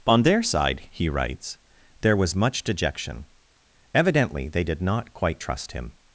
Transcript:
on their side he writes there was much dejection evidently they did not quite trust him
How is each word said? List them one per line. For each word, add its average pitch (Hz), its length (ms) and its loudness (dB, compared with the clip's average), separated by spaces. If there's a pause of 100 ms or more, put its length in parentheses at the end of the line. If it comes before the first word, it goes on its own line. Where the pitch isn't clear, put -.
on 117 180 6
their 202 200 4
side 71 460 0
he 85 200 -2
writes 67 480 -4 (440)
there 107 160 4
was 92 180 2
much 107 280 0
dejection 73 640 -4 (680)
evidently 123 560 2
they 85 140 0
did 80 180 -2
not 98 320 -2
quite 82 280 -2
trust - 340 -8
him 62 220 -10 (200)